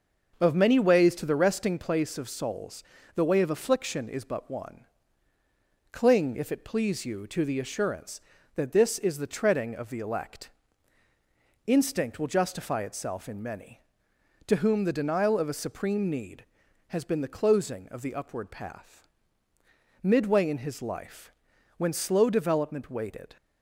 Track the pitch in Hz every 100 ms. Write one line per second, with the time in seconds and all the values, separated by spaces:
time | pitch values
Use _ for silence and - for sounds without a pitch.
0 | _ _ _ _ 175 156 208 262 185 180
1 | 175 170 156 147 190 - 202 175 - 160
2 | 151 - 123 - 127 95 - - _ -
3 | - - 160 190 170 151 - 254 - 156
4 | 110 131 117 123 - 127 - - _ _
5 | _ _ _ _ _ _ _ _ _ -
6 | 233 240 143 120 147 151 - 220 214 170
7 | 127 101 104 180 143 135 127 - 202 92
8 | - - _ _ _ - 139 185 226 -
9 | 190 147 143 - 214 156 113 113 117 123
10 | 107 110 - - - _ _ _ _ _
11 | _ _ _ _ _ _ - 269 269 -
12 | 123 - 151 185 185 - - 127 101 -
13 | 123 95 - 104 113 104 - - _ _
14 | _ _ _ _ - 190 208 214 185 151
15 | 147 170 208 214 151 143 151 - 196 208
16 | 196 143 104 - _ _ _ _ _ 170
17 | 135 160 131 - 214 214 147 101 95 123
18 | 131 139 - 123 104 - 87 - - _
19 | _ _ _ _ _ _ _ _ _ _
20 | 185 240 214 208 165 143 143 - 120 92
21 | - - - _ _ _ _ _ 175 156
22 | - 190 226 214 170 156 147 151 - 123
23 | 107 - - - _ _